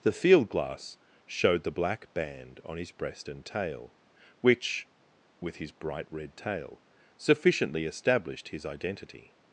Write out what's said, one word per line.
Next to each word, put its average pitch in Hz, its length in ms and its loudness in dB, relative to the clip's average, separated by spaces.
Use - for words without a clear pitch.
The 110 100 4
field 165 380 6
glass 69 480 -6
showed 87 380 2
the - 80 -4
black 87 420 -4
band 67 520 -8
on 82 120 -10
his 87 140 -10
breast - 380 -10
and 71 180 -14
tail, 73 500 -6
which, - 480 2
with 85 160 -8
his 76 140 -10
bright 78 400 -8
red 78 260 -10
tail, 92 460 -8
sufficiently 95 680 2
established 82 640 -2
his 76 160 -10
identity. 73 720 -10